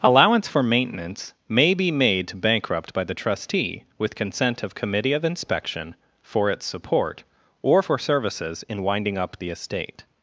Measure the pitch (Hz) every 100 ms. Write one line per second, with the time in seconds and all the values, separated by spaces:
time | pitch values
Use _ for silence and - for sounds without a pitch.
0 | 127 127 185 233 - 147 123 117 123 98
1 | 85 101 - _ _ 110 160 185 185 147
2 | 123 95 92 98 110 113 - 85 - -
3 | 90 92 113 98 - 196 98 90 _ _
4 | 107 - 101 - 127 120 101 - 107 101
5 | 127 147 165 170 - 82 - - 80 -
6 | _ _ _ 113 101 95 - 87 - 156
7 | 85 - _ _ _ _ 127 180 185 139
8 | - 143 110 - 82 82 - 104 95 101
9 | 101 98 90 - 90 85 - 95 - -
10 | - _